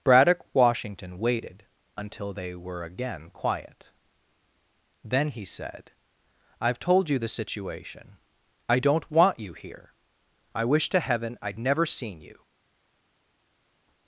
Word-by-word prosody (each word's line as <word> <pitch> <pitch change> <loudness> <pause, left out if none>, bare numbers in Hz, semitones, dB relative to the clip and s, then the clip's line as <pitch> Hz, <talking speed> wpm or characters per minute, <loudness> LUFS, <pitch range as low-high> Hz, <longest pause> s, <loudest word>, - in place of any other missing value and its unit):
Braddock 135 +7 +8
Washington 105 -8 +2
waited 115 +1 -2 0.3
until 105 -1 -7
they 90 -2 -7
were 90 0 -8
again 90 -1 -7
quiet. - - -5 1.1
Then 140 +4 +1
he 115 -8 -9
said: - - -5 0.7
"I've 120 +1 0
told 180 -1 +3
you 140 -2 +2
the 115 - -3
situation. 110 -3 -7 0.5
I 120 +1 +4
don't 145 +4 +2
want 170 0 +6
you 100 -6 -9
here, - - -15 0.6
I 115 - -1
wish 150 +6 +3
to 185 - +4
heaven 120 -5 -2
I'd 105 +1 -6
never 140 +8 +2
seen 105 - -1
you. - - -18
120 Hz, 125 wpm, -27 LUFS, 100-140 Hz, 1.1 s, Braddock